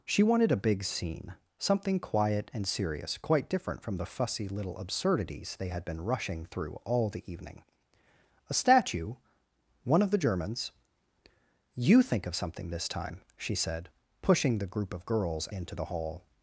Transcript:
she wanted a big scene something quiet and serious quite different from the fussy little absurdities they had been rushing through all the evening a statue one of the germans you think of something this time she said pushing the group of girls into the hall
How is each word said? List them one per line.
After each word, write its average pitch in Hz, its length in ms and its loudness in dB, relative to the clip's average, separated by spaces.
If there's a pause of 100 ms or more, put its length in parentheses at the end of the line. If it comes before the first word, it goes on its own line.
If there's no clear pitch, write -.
she - 180 2
wanted 226 280 6
a 123 60 4
big 98 260 2
scene - 500 -6 (240)
something 190 420 0
quiet 107 540 0
and 104 140 -4
serious - 500 -4
quite 151 320 0
different - 340 -4
from 95 140 -4
the 87 80 -2
fussy - 420 -4
little 98 300 -4
absurdities 104 800 -2
they 92 140 -4
had 87 160 -4
been 82 200 -6
rushing 92 400 -2
through 80 400 -6
all 117 240 2
the 95 220 -6
evening - 320 -12 (880)
a - 40 -4
statue 123 640 4 (680)
one 151 180 6
of 202 80 2
the 202 80 2
germans 104 540 0 (1040)
you 165 260 8
think 120 240 0
of 87 100 -4
something 90 360 -4
this 85 160 -4
time 85 340 -6 (160)
she - 160 -6
said 85 360 -4 (340)
pushing 143 340 4
the 98 80 -2
group 98 260 -2
of 90 140 -8
girls 87 480 0
into 85 240 -8
the 80 80 -2
hall 80 400 -6 (180)